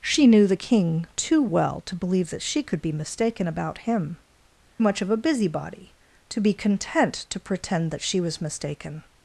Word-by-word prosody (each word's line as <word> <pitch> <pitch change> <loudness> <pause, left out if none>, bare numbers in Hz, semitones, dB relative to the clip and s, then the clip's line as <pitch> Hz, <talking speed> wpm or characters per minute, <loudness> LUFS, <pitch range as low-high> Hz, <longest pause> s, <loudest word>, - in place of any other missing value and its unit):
She 295 -4 +5
knew 210 -3 +9
the 190 -1 +2
king 170 -6 +1
too 315 -3 +3
well 230 - 0
to 190 - -7
believe 185 -1 -1
that - - -8
she 305 -2 -1
could 185 - -5
be 160 - -3
mistaken 195 +7 -2
about 160 -1 -5
him; 190 -8 -3 0.6
much 205 -2 +2
of 200 - -3
a 225 - +4
busybody 225 - -2 0.4
to 230 - -4
be 210 -1 +3
content 210 - 0
to 195 - -5
pretend 180 -3 -3
that 150 - -8
she 190 - +1
was 165 -3 -4
mistaken. 150 -1 -8
190 Hz, 180 wpm, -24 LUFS, 165-225 Hz, 0.6 s, knew